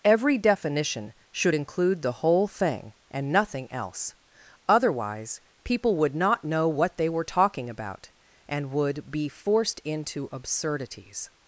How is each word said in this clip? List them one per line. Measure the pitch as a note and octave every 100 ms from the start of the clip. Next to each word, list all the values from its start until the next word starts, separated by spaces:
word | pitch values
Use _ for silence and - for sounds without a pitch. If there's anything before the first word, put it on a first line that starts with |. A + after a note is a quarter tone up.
Every | G#3 A3 C4+ C4+
definition | G#3+ G3 D#3 D3 D3+ A#2 G#2 - _
should | - F3+
include | D#3 C#3 - F3+ F#3
the | C3+ A#2+
whole | D#3+ F3 G3+
thing, | - F3+ A2+ A2 - _
and | C#3 C#3
nothing | F3+ G#3+ C3+ B2+
else; | B2+ F#2+ - - - _ _ - - -
otherwise, | A3 A#3 B2+ G#2 G#2+ A2+ - _ _
people | - A#3+ A#3 E3+
would | D3+
not | D3 F#3+ -
know | D#3 D#3+ D#3+
what | D3 F3+ -
they | E3
were | E3
talking | D#3+ - G3 C#3+ A#2+
about, | A2 G#2 F#2 - _ _ _ -
and | D3 C#3
would | C#3 C#3+ C#3 C3
be | D3+ D3
forced | - G3+ G#3+ A3 -
into | D3+ D#3 D3 D3 C3+
absurdities. | C3+ - - D#3 D3 B2+ - F#2+ G2+ - _